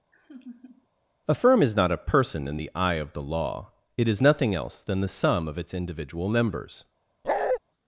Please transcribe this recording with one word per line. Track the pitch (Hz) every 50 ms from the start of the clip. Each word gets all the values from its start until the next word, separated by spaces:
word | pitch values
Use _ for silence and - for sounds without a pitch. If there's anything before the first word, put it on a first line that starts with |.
| _ _ _ _ _ _ 294 247 - 254 233 - - - - _ _ _ _ _ _ _ _ _ _ -
A |
firm | - - - 247 262 233 156
is | 117 101
not | 104 92 87 85
a |
person | - - - - 139 127 - - 78 69 67
in | 73
the | 76 78 - _
eye | 85 92 90 87
of | 78 76 73
the | _ 73
law; | 71 71 80 82 78 65 50 - - - _ _ _ _ _
it | - 117 113
is | 107 95
nothing | 127 143 151 - 143 110 95
else | 80 62 57 - - -
than | - 98 95
the | 98 95
sum | - - - 156 120 90 80 78
of | 73 87
its | 85 - -
individual | 90 90 85 80 78 78 71 - 82 87 101
members. | 110 117 117 110 82 67 50 - - - - _ _ _ _ _ _ _ _ - 415 - - - 508 466 _ _ _ _ _